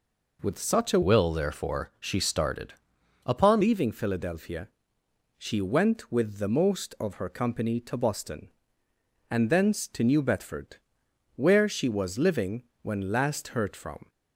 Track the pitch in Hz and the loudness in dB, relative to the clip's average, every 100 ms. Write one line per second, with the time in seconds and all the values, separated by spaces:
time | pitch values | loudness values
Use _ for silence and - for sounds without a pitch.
0 | _ _ _ _ 101 - - 214 233 208 | _ _ _ _ -6 -4 0 0 2 2
1 | 87 110 85 80 73 - - 71 67 _ | 6 4 4 0 -4 -6 -6 -6 -8 _
2 | - 98 - - 73 - - - _ _ | -6 -2 -2 0 -2 -4 -12 -18 _ _
3 | _ _ - 127 196 220 202 208 123 - | _ _ -6 4 4 6 2 2 -2 -2
4 | 107 92 90 82 - 82 90 _ _ _ | -4 -2 -4 -8 -8 -10 -10 _ _ _
5 | _ _ _ _ - 107 92 139 214 220 | _ _ _ _ -4 -2 0 2 2 0
6 | - 120 110 98 101 127 190 185 - - | -2 -2 -2 -2 0 2 2 0 -10 -6
7 | 107 - 92 - 123 117 113 117 - 127 | -8 -6 -10 -4 -4 -2 -2 -4 -6 -2
8 | 123 104 - 78 - _ _ _ _ _ | 0 -2 -10 -12 -14 _ _ _ _ _
9 | _ _ _ 120 113 180 202 202 - - | _ _ _ 0 4 4 4 0 -6 0
10 | 117 151 127 98 - 73 - - _ _ | 2 4 2 -2 -4 -12 -12 -20 _ _
11 | _ _ _ - 147 202 208 - 131 101 | _ _ _ 0 4 6 4 0 0 0
12 | 92 101 175 151 92 113 _ _ 113 104 | -2 0 0 2 -2 -4 _ _ -6 -4
13 | 95 113 143 143 - 127 98 - 78 73 | -2 0 -2 -4 -6 -4 -4 -6 -14 -14
14 | - _ _ | -18 _ _